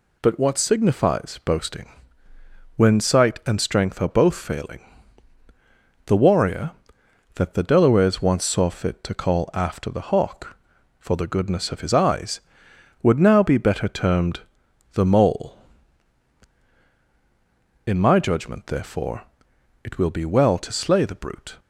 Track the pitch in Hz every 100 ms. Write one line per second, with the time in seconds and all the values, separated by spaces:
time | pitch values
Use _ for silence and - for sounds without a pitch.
0 | _ _ 117 113 135 135 - 226 214 -
1 | 95 64 - - - 80 - - - -
2 | - _ - - - - - - 113 107
3 | - 135 120 - - 104 - 104 95 -
4 | 90 113 170 - - 73 73 - - -
5 | _ _ _ _ - _ _ _ _ _
6 | - 101 151 196 95 87 156 - _ _
7 | _ _ _ - 92 - 87 160 156 110
8 | 92 - 92 92 - - 87 - 92 -
9 | - 98 - 87 80 95 87 - - -
10 | - 196 - - - - _ _ _ _
11 | - 87 85 95 92 87 - - 76 123
12 | 175 80 - - _ _ _ - _ _
13 | 120 127 196 214 190 131 107 98 101 -
14 | 95 90 87 - - _ _ _ _ -
15 | 95 101 98 - - - _ _ _ _
16 | _ _ _ _ _ _ _ _ _ _
17 | _ _ _ _ _ _ _ _ - 92
18 | 107 190 98 80 - 58 - 69 - -
19 | 67 58 - _ _ _ _ _ - -
20 | 87 82 80 107 135 90 - - - 185
21 | 135 90 76 - - -